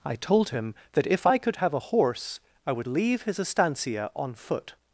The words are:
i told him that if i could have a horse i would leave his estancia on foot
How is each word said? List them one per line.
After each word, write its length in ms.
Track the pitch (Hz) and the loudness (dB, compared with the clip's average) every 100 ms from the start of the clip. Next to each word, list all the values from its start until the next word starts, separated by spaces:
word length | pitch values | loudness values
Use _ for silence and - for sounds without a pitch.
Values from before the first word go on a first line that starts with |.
i 120 | - | -6
told 340 | 117 - 208 214 | -8 2 4 4
him 240 | 127 110 - _ | -2 -6 -10 _
that 140 | 151 139 | 0 2
if 180 | 185 | 4
i 120 | 269 262 | 4 4
could 200 | - - | 0 -2
have 160 | 180 | -2
a 60 | 143 | -2
horse 600 | - 233 135 117 - - _ _ | 0 2 2 0 -10 -14 _ _
i 60 | - | -4
would 160 | 120 120 | -4 -2
leave 360 | 139 226 247 | 0 0 0
his 160 | - 196 | -2 -4
estancia 720 | 185 - 175 139 135 107 104 | -2 2 2 0 -4 -4 -6
on 200 | - 135 | -6 -8
foot 400 | 120 - 127 - - _ | -8 -6 -6 -6 -20 _